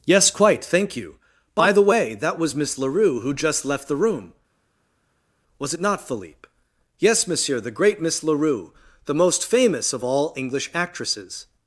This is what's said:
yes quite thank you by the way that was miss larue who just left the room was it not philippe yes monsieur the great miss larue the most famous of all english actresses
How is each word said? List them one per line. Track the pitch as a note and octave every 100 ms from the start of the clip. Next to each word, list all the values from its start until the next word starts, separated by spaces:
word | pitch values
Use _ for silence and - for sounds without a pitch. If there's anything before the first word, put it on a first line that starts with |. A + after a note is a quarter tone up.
yes | - F#3+ -
quite | - G#3 F#3+
thank | - F3 G3
you | B2 E2+ - _ _ _
by | - F3+
the | G3+
way | G3+ A3+ B2
that | G#2 D#3 E3
was | D#3+
miss | C3 C#3+ -
larue | C3+ D#3+ G#3 A#2+
who | B2
just | C#3 D#3 C#3+
left | C3+ C#3 -
the |
room | C#3+ A3 D3+ F2 _ _ _ _ _ _ _ _ _ _ _ _ _
was | C#3
it | E3
not | G3+ G3 -
philippe | A#2 F2 - - _ _ _ _ _
yes | F#3+ A3 F3+
monsieur | D#3+ - B2+
the | A2
great | G#2+ G3+ G3+
miss | D#3+ -
larue | D#3 D3 D#3 A#2+ D#2+ _ _ _ -
the |
most | D3 F3+ - -
famous | A#3+ B3 C3 -
of | B2
all | B2 C#3 D3+
english | C3+ C3 C3+ -
actresses | E3+ F3 - A#2 G#2 F#2 - - _